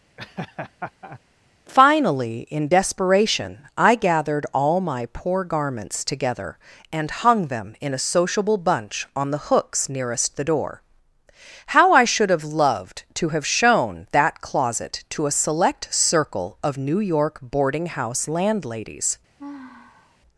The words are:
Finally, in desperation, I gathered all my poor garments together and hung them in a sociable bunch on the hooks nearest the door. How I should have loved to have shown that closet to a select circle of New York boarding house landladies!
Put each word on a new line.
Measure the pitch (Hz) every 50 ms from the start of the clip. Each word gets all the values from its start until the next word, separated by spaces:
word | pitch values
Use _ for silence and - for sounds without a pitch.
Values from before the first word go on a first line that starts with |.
| _ _ _ - - - _ - 156 - _ - 131 - _ _ 180 147 _ _ - - 160 - _ _ _ _ _ _ _ _ _
Finally, | - - 269 262 285 302 311 277 190 147 131 123 113 113 120 - _
in | 147 151 151
desperation, | 143 175 185 190 - - - 190 180 190 196 220 208 - - 101 92 92 104 - - _
I | - 170 202 240
gathered | 226 208 180 170 156 147 151 151 147 143 - -
all | 131 139 147 165 190
my | 190 160 135 123 120
poor | - _ - - 180 180 190 185
garments | 170 165 156 147 139 131 110 101 - - - -
together | - 147 131 143 127 120 110 95 82 - _ _ - - - - _ -
and | 160 156 147
hung | - - - 233 240 214 175
them | 135 131 113 98 104 107 _
in | 143 143 135
a | 131
sociable | - - - 180 175 180 - 214 196 208 220 202
bunch | 165 185 170 127 107 101 - - - _ _
on | 139 139 139
the | 143 147 - -
hooks | 262 233 - _ - - - -
nearest | 135 131 127 120 117 - - - _
the | - 143
door. | 160 160 135 98 - - - _ _ _ _ _ _ _ _ _ _ _ _ - - - - -
How | - - 294 339 381
I | 349 269 240
should | 214 - - 220 190
have | 180 160 151
loved | 151 151 156 151 135 120 95 92 101 - - - _ _
to | - 180 156
have | 156 156 143
shown | - - - 233 240 233 175 131 107 87 82 85 _
that | - 143 147 160 - -
closet | - - - 160 135 120 117 - - - - - - _
to | - - 151
a | 143
select | 143 - - 165 151 160 190 240 302 _ - - -
circle | - - - - 160 147 _ - 101 90 98 - _ -
of | 151 135
New | 139 135 139 160 208
York | 220 190 160 147 147 156 _ -
boarding | 135 117 - 143 139 135 135 151 170
house | 165 - 151 127 113 120 - - 147
landladies! | 156 170 185 208 220 208 143 120 113 113 107 - 73 69 - - - _ _ _ _ _ 285 285 285 277 262 254 247 240 240 247 _ _ _ _ _ _ _ _ _